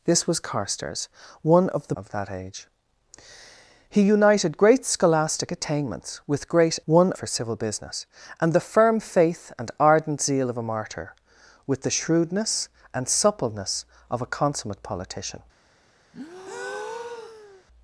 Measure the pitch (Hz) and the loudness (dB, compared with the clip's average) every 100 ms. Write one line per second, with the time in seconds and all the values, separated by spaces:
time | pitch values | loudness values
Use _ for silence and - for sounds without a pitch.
0 | - 175 - 165 - 120 98 - 73 - | 2 0 0 -4 -4 -6 -4 -6 -8 -10
1 | - _ - - 151 170 185 151 - - | -12 _ -20 -6 4 4 4 -4 -6 -10
2 | 98 107 98 95 92 - - _ _ _ | -8 -8 -8 -10 -12 -16 -20 _ _ _
3 | _ - - - - - _ _ _ 214 | _ -20 -20 -20 -20 -20 _ _ _ 2
4 | 202 208 208 208 170 147 202 254 - - | 4 6 6 4 0 4 6 6 2 2
5 | 175 160 156 - - 175 - 147 139 73 | 4 4 0 -4 -6 -8 -4 -2 -2 -6
6 | - - - 143 - 170 165 - - 160 | -12 -14 -4 -4 2 2 2 0 4 6
7 | 185 - 110 - 117 110 110 - - - | 6 0 -6 -6 -6 -4 -4 -6 -10 -14
8 | - - - - 165 165 - 220 226 226 | -14 -20 -20 -2 0 0 2 4 4 2
9 | - 196 165 170 - - 113 - 151 156 | 0 2 2 0 -14 -12 -12 2 4 4
10 | 156 147 - 135 127 120 113 110 107 - | 2 -4 -2 0 0 -4 -6 -6 -6 -10
11 | 80 _ _ _ _ _ - 135 - - | -12 _ _ _ _ _ -6 -4 -2 -4
12 | - 165 165 190 220 - - _ _ - | 0 0 0 -2 -4 -6 -8 _ _ -8
13 | 127 - 208 208 123 107 92 - - _ | -2 2 2 0 -6 -6 -8 -8 -10 _
14 | _ 120 120 - 147 139 107 98 - 92 | _ -6 -6 -2 -2 -2 -8 -10 -8 -10
15 | 92 - - - _ _ _ _ _ _ | -10 -12 -12 -14 _ _ _ _ _ _
16 | _ - 302 370 381 480 403 415 427 466 | _ -20 -18 -18 -16 -12 -10 -10 -10 -12
17 | 480 466 440 440 415 381 _ _ | -12 -14 -16 -20 -20 -20 _ _